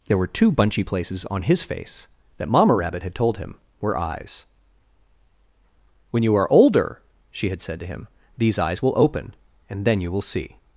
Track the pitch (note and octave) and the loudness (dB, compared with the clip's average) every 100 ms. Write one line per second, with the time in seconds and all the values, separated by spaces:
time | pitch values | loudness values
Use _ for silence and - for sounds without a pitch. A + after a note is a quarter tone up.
0 | - G2 F#2 - A3+ D#3+ G#2+ - F#2+ F#2+ | 0 0 0 4 4 4 2 0 -2 -4
1 | E2+ F#2+ - G2 F2+ F#3 - - - - | -4 -6 -6 -4 0 0 0 -10 -10 -16
2 | - _ _ _ D#2+ B2 G#3 G#2+ F2 F2+ | -18 _ _ _ 0 4 4 2 0 -6
3 | F#2 - A#2 F#2+ F2 - _ _ G#2 D#2 | -8 -2 -2 -2 -10 -14 _ _ -4 -2
4 | E2+ D#2 - - - _ _ _ _ _ | -4 -8 -12 -16 -16 _ _ _ _ _
5 | _ _ _ _ _ _ _ _ _ _ | _ _ _ _ _ _ _ _ _ _
6 | _ A#2+ A2+ G#2 F#2 D#3 C4+ D#3 - - | _ 0 4 4 6 6 6 4 0 -8
7 | _ _ _ - F#2+ F#2 - E2 E2+ G2 | _ _ _ -6 -4 -4 -8 -8 -8 -10
8 | - _ _ - A2+ G#2 E2 F2+ C3 - | -14 _ _ -2 0 0 -2 0 0 2
9 | D3+ - - - _ _ _ G2 G2 G#2 | 2 0 -12 -18 _ _ _ -4 0 0
10 | F2 G2 - F#2 - - _ | -2 -4 -4 -6 -8 -16 _